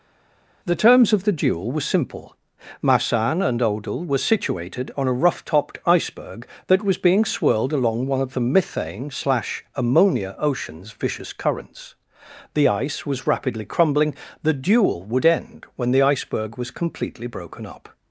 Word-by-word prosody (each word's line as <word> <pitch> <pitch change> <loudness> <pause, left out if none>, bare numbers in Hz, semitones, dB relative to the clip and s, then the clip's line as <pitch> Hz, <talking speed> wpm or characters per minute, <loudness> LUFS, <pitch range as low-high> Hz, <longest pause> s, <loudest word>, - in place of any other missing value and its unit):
The 175 -1 0
terms 240 0 +7
of 205 -3 +2
the 210 - +3
duel 120 - -1
were 155 -2 -2
simple: 170 -8 -3 0.4
Massan 115 - +2
and 125 -10 0
Odal 110 +8 -2
were 140 - 0
situated 125 - -2
on 135 -2 -1
a 125 -1 0
rough 175 +3 +2
topped 145 -2 -1
iceberg 170 -8 0 0.2
that 190 +3 +3
was 190 -2 +2
being 190 +5 +4
swirled 130 - 0
along 125 -2 0
one 135 -1 0
of 130 -1 -4
the - - -2
methane 125 - -1
slash 130 -3 -2
ammonia 125 - +2
ocean's 115 - -4
vicious - - -5
currents. - - -5 0.6
The 150 -2 +4
ice 135 +9 -2
was 135 -2 -3
rapidly 110 -5 -1
crumbling; 150 - +2 0.3
the 160 0 +3
duel 190 - +2
would 125 +9 -1
end 165 0 +1
when 125 -1 -1
the 135 +2 +4
iceberg 115 -5 -1
was 125 0 -5
completely 125 -5 -5
broken 90 -8 -9
up. - - -15
135 Hz, 155 wpm, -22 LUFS, 120-170 Hz, 0.6 s, terms